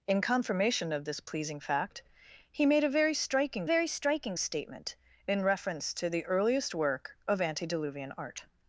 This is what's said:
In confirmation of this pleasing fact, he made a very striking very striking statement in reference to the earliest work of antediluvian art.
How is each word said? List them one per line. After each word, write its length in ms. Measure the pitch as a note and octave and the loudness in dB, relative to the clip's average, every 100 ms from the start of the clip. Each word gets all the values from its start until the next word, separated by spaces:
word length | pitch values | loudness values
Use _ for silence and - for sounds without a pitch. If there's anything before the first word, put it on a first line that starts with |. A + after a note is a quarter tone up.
| - | 2
In 140 | G3 | 2
confirmation 680 | G3 B3 A#3+ F#3 G#3+ A#3 E3 | 4 2 2 2 2 2 -2
of 140 | D3 | -2
this 140 | D3 D3 | -2 -8
pleasing 400 | - D#3 D3+ D3 | -6 -4 -4 -6
fact, 420 | - C#3+ F#3+ - - - - - _ | 0 0 0 -8 -20 -20 -20 -20 _
he 140 | - | 2
made 180 | C#4+ D4 | 4 6
a 60 | C#4+ | 4
very 240 | D4 D#4 | 4 2
striking 540 | D4+ - C4+ C#4+ G#3 | 2 0 0 0 -2
very 220 | F3+ E4 E4 | 2 2 2
striking 500 | - C#4+ D4+ A3 F#3 | -2 0 0 -2 -4
statement 600 | - D#3 - G2+ - - _ _ - | -4 -4 -6 -10 -12 -14 _ _ -2
in 160 | G3+ | 2
reference 500 | F#3+ G3 G3 D#3+ - | 2 2 -2 -4 -6
to 160 | - F3 | -4 -2
the 160 | E3+ D#3+ | -2 0
earliest 480 | F#3 G#3+ C4+ - | 2 2 2 -2
work 420 | E3+ D3 C3 - - - | 0 0 0 -6 -10 -2
of 140 | G3+ | 0
antediluvian 720 | E3 D3+ E3 E3 D3 C#3 C3+ - | 0 -2 -4 -2 -4 -6 -10 -8
art. 280 | C#3+ - - _ | -10 -10 -20 _